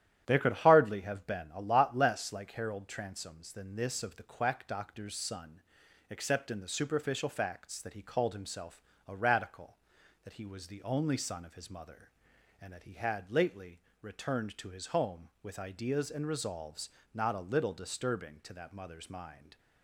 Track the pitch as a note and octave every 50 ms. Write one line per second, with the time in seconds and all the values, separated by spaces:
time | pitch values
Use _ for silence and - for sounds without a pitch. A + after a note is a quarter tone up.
0 | _ _ _ _ _ - A#2+ - - B2 G#2 - - D#3+ D#3+ D#3 B2+ G#2 G#2 G2+
1 | F#2+ G#2 G#2 G2 - - G2+ F2+ D#2+ D2+ D#2 F#2+ G2+ G2+ A2+ B2+ C#3 - A#2+ B2+
2 | C#3 B2 G#2+ - - - G#2+ G2 G2+ - - - A2+ A2 G#2 G2 G2 - - -
3 | G#2 F#2+ F#2+ - - F2+ D#2+ E2 E2 - - G#2+ F#2+ F#2+ G2 G#2+ A#2+ B2+ - -
4 | - G2 - - - - - - A#2+ B2 C3 - - - G#2+ G2 G#2 - - -
5 | G#2 G#2 - - - - A2 F2 E2 D#2+ D#2 F2+ _ _ _ - - - - _
6 | _ _ G#2 - - - C#3 C#3 - - A#2 G2+ F#2 F2+ - - D3+ C#3+ D#3 D3
7 | - D3 C3+ - - C#3 - - G#2+ F#2 F2+ - - - - - - F#2 - G#2
8 | F#2+ - - B2+ A#2+ A2+ G#2+ G#2 F#2+ - - G2+ F2 E2+ - - _ _ _ _
9 | _ - G2 F#2+ G#2+ A#2+ A#2+ A2+ G#2 - - - F2 - - _ _ _ _ _
10 | - - _ _ _ G2+ - - G#2+ G2 F#2+ F#2+ F2 F2 G#2 G2 - G#2+ B2+ C#3
11 | D#3+ D#3 C#3 A#2+ - - G2+ E2+ F2 E2 - F#2 F2 - F#2+ E2+ D#2+ D#2+ C#2+ -
12 | - _ _ _ _ _ _ _ _ _ _ _ G2 F#2+ F2+ F2 - - F#2+ -
13 | A2+ A2+ G#2+ G2+ F#2 F#2 A2+ D#3 F3+ E3 - G2+ F#2 F2 E2+ _ _ _ _ _
14 | - G#2 G2+ - - - C3+ A#2+ A2 G#2 - - - G2 F#2 F#2+ F#2 - - E3+
15 | C3+ G2+ F2 E2 E2 - _ _ - G#2 F#2 - F#2+ F#2+ F#2+ F2+ A2+ B2 C#3 D3
16 | C#3+ - - D3 D3+ D3+ D#3 C3+ - G#2+ F2+ E2 D#2 D2+ D2+ - - - _ -
17 | _ _ - A2+ A2 A#2 G#2+ G2 F2 F2+ A#2 D#3 D#3 G#2 F2 F#2 F#2 - - -
18 | - B2+ A#2+ G2 F2 D2+ D2+ D#2 - - F2+ F2+ E2+ E2 F#2+ G2 F#2 F2 E2 E2
19 | E2 - F#2 F2+ F2 D#2 D2 C#2 D2 E2 - _ _ _ _ _